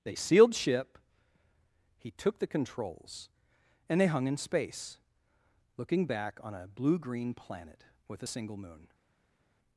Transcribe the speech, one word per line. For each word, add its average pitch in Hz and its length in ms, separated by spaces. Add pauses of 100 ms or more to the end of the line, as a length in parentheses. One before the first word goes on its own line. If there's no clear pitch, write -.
They 101 120
sealed 220 400
ship; 131 420 (1000)
he 120 100
took - 300
the 196 80
controls; - 800 (580)
and 165 140
they 196 60
hung 143 180
in 135 100
space, - 640 (800)
looking 175 300
back 107 340
on 107 140
a 90 120
blue 127 300
green 120 380
planet - 500 (220)
with 107 160
a 123 40
single 110 320
moon. 85 320 (880)